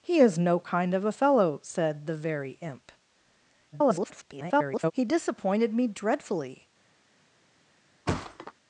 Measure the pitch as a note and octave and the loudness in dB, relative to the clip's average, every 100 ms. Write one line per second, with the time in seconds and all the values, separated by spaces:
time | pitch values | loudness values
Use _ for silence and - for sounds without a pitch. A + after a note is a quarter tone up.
0 | - F4 A#3+ E3 F3 F3 - F3 F3+ F#3 | 2 6 6 6 2 2 0 -2 0 0
1 | G#3+ G#3 C#4 C4+ F3+ C#3+ - - D#3+ D3+ | -2 0 2 4 4 0 -8 -2 -2 -2
2 | D3 D#3+ D#3 D3+ C3+ - - B2+ - _ | -8 -6 -6 -6 -8 -10 -12 -14 -20 _
3 | _ _ _ _ _ _ _ D3 C#4+ - | _ _ _ _ _ _ _ 0 2 2
4 | - - - C#3+ D#3+ C#4+ C#3+ C3+ D#3+ - | -4 -8 -18 -12 -2 0 0 -2 -2 -2
5 | A#3 D#4+ - A#3+ F#3+ G#3 A#3 A3+ B3 G3 | 0 0 -2 -4 -2 0 0 0 -2 -2
6 | G3+ D4 - F3+ C3 - _ _ _ _ | -2 -2 -4 -6 -6 -12 _ _ _ _
7 | _ _ _ _ _ _ _ _ _ _ | _ _ _ _ _ _ _ _ _ _
8 | - - - - - _ | -4 -4 -6 -16 -20 _